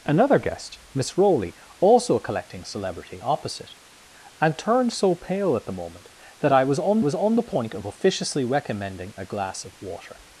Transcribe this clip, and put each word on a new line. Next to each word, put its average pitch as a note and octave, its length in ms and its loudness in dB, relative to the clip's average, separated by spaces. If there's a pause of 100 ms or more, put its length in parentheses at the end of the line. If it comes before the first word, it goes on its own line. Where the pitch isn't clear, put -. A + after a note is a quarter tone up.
Another G#3 340 4
guest, - 400 -8 (140)
Miss - 240 -4
Rowley, D#3+ 380 2 (240)
also G#3 360 6
a A2+ 40 0
collecting F#2 440 -6
celebrity, F#2 580 -10
opposite, - 500 -4 (680)
and D#3 180 2
turned A#3+ 340 2
so F#3 220 2
pale F3+ 420 -2
at - 100 -4
the - 60 -8
moment, F2 360 -10 (320)
that C#3+ 120 2
I C3 120 6
was C3+ 140 2
on G3+ 240 2
was D3 140 0
on G#3+ 240 2
the A3+ 60 2
point B2 300 -4
of G2 120 -10
officiously C#3+ 600 0
recommending G2+ 720 -4
a F#2+ 80 -10
glass F#2+ 400 -6
of F#2 160 -18
water. - 400 -12 (200)